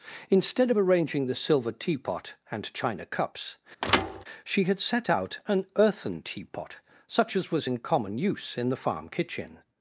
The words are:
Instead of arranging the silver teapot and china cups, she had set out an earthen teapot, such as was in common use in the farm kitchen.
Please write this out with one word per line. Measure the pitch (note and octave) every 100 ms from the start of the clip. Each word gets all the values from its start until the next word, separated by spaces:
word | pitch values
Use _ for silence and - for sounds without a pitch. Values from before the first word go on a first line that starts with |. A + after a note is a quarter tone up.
| - - -
Instead | F#3+ - - B3
of | G#3+
arranging | F#3 F3+ D#3 D3 B2+
the |
silver | B2+ - D3 A#2
teapot | A2+ - C#3+ - F2 - - _
and | A2+ F#2+
china | - B2+ G2+
cups, | - - D#3 - - - - - - - - - - -
she | - -
had | F#3 G3
set | - A#3 A#3
out | A#2 F#2+ - -
an | G3 F#3+ -
earthen | G#3 - - E2
teapot, | - - - - D#2 - _ - _
such | - A3+ G3
as | -
was | D#3+
in | C3 B2
common | - D#3+ G2 A2
use | F#3+ C#3+ - -
in | A#2+
the | C3
farm | C3+ E2+ D#2+
kitchen. | - - - D#2+ D#2+ _ _